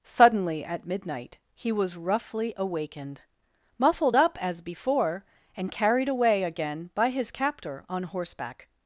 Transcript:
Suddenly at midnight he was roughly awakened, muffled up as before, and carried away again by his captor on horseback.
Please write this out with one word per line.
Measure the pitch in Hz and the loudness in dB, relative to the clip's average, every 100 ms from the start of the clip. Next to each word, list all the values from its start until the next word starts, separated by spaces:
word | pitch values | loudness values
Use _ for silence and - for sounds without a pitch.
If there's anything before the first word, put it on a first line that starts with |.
Suddenly | - - 240 220 180 156 | -12 8 8 8 -2 -4
at | - 170 165 | -6 -8 -4
midnight | 190 180 135 123 - _ | -6 -4 -8 -10 -20 _
he | _ 233 | _ -4
was | 214 190 175 | 0 -2 -2
roughly | 170 220 - 220 226 | -2 -2 -2 -6 -6
awakened, | - 190 165 151 151 139 143 _ _ _ _ _ - | -4 -4 -4 -6 -8 -12 -14 _ _ _ _ _ 2
muffled | 269 339 285 | 2 4 4
up | 240 330 - | 4 4 0
as | 180 170 | -6 -6
before, | 170 175 254 277 175 180 _ _ _ - | -10 -6 -2 0 0 -2 _ _ _ -8
and | 185 | -8
carried | - 214 247 269 | 0 2 2 0
away | 254 233 202 | 2 2 2
again | 175 165 151 151 175 | 0 -4 -4 -6 -8
by | - 240 | -2 0
his | 254 233 | 0 -6
captor | - 269 - 160 135 - | -4 -4 -4 -10 -10 -6
on | 185 | -6
horseback. | 180 185 175 - 120 127 - _ | -4 -6 -8 -8 -10 -10 -20 _